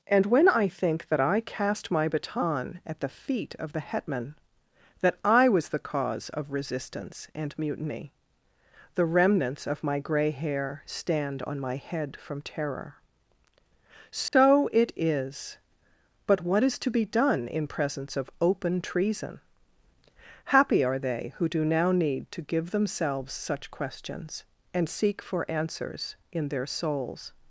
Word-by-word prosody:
And 200 -1 +6
when 260 - +8
I 225 - +5
think 175 -3 -2
that 155 - +2
I 175 +12 +4
cast 210 -3 -2
my 155 -2 +3
baton 155 0 -2
at 160 -1 -8
the 140 - -3
feet 250 - -5
of 160 -2 -8
the 160 - -2
hetman, 140 -2 -5 0.7
that 180 -1 +4
I 240 +5 +8
was 180 -9 +2
the 150 - -2
cause 140 -2 -3
of 150 -1 -7
resistance 135 -2 -6
and 150 -1 -6
mutiny, 150 -1 -5 0.8
the 175 - +4
remnants 175 -5 +3
of 145 +2 -4
my 145 -1 0
gray 150 +1 +1
hair 140 -1 -4
stand 145 -5 -2
on 145 +2 -5
my 130 -1 -4
head 150 0 -6
from 145 -1 -8
terror. 145 -2 -6 1.1
So 275 +1 +6
it 230 +1 +5
is! 140 -4 -2 0.7
But 200 -2 +5
what 190 +6 +2
is 265 -1 +3
to 255 - -1
be 225 -1 +2
done 230 - +2
in 150 +4 -3
presence 140 -1 -3
of 135 -1 -3
open 180 0 +2
treason? 200 +5 -2 1.1
Happy 270 - +6
are 130 +1 0
they 125 -1 -4
who 170 - +1
do 160 0 -1
now 160 +3 +3
need 155 -7 0
to - - -7
give 165 +2 -3
themselves 155 -10 -1
such 145 -2 -5
questions, 155 +3 -8 0.3
and 175 -3 0
seek 205 +3 0
for 180 -3 -4
answers 160 0 -4 0.2
in 160 -5 -3
their 135 -2 -3
souls." 145 -4 -4
155 Hz, 150 wpm, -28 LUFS, 140-185 Hz, 1.1 s, when